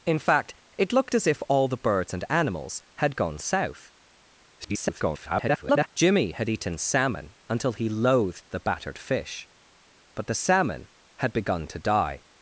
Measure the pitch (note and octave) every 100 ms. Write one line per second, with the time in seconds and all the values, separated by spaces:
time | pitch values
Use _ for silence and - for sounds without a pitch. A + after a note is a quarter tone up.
0 | - D#3 - D3+ - - _ - F#3+ B3
1 | C4 A#3 F3 D3 - C#3 C3+ B2+ A#2 G2
2 | F2+ F2+ F2+ D#3 C#3+ E2+ C2 - _ -
3 | D3 - F2 D2 - F#3+ A#2+ C#2 - _
4 | _ _ _ _ _ _ - G2+ - -
5 | F2+ D2 - - B2+ D3 - C#4 - -
6 | F3 G3 G#2 D#2 A2+ A2 G2 E2 - C3+
7 | C3 E2+ - - - A#2 C3 G#2+ A2 G#2+
8 | B2 C3 G2 - _ F2+ - F2 - -
9 | - B2+ - - - _ _ _ _ _
10 | _ - A2+ A2+ - F#3 D3 C2+ - _
11 | _ - B2+ A#2 G#2 F2 D#2 E2 G#2+ G#2
12 | D#2 C#2 _ _